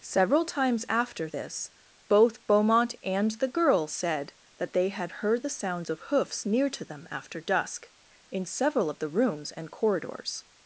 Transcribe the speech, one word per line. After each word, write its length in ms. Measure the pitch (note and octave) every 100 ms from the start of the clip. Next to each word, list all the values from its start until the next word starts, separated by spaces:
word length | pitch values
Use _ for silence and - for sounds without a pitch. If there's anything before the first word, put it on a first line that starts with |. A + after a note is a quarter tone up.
"Several 420 | - G#3 F#3 D4
times 380 | E4+ - C4 A#3 A3+
after 400 | A3+ A#3+ - D#3+
this 440 | C3+ B2 - - _ _ _ _
both 400 | G#3 A#3 A3 -
Beaumont 480 | G#3 G#3+ A3+ A#3 -
and 280 | - F#3+ G#3+
the 180 | G#3+ C4
girl 400 | E4 E4 F#3+ D#3
said 440 | - E3+ D3+ C#3+ _ _
that 160 | _ F3
they 160 | F#3 F#3+
had 320 | G3 F3 -
heard 240 | G#3 A#3+
the 80 | C#4+
sounds 400 | - G3 F3 E3
of 100 | D#3
hoofs 440 | - C#4+ F#3+ -
near 240 | G3+ A3+ C#4
to 160 | C4+
them 220 | - D3 E3
after 320 | C#3+ - E3
dusk, 500 | D#3+ F#3 - - - _ _ _ _
in 160 | F#3+
several 460 | F#3 - B3+ C4 E3
of 80 | D3
the 100 | D#3
rooms 420 | E3+ B3+ D#3 D3
and 180 | - D#3+
corridors. 720 | - A3 F#3+ - - - - - _